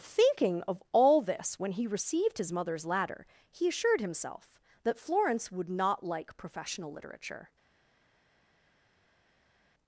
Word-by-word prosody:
Thinking 240 - +3
of 190 -1 -4
all 280 +6 +9
this 185 -7 -4
when 190 +1 -3
he 235 +5 -2
received 320 - -1
his 180 -6 -4
mother's 165 -2 -4
ladder, 185 +2 -2 0.2
he 355 - -1
assured 445 +6 +3
himself 170 -5 -8 0.2
that 230 0 0
Florence 315 - 0
would 185 -1 -6
not 190 +1 0
like 165 -3 -7
professional - - -8
literature. - - -12
200 Hz, 120 wpm, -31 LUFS, -, 0.2 s, all